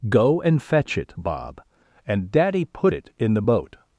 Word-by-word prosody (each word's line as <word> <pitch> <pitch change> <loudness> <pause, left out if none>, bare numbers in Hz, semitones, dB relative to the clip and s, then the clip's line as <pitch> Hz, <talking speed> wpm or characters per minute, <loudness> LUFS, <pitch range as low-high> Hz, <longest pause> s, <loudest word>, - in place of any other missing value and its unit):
Go 150 +11 +4
and 160 -4 +3
fetch 150 +2 0
it, - - -6
Bob, - - -7 0.5
and 100 -3 -2
daddy 175 - +2
put 190 +3 0
it - - -8
in 110 -2 +1
the 105 - +1
boat. 115 +3 0
150 Hz, 180 wpm, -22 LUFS, 110-170 Hz, 0.5 s, Go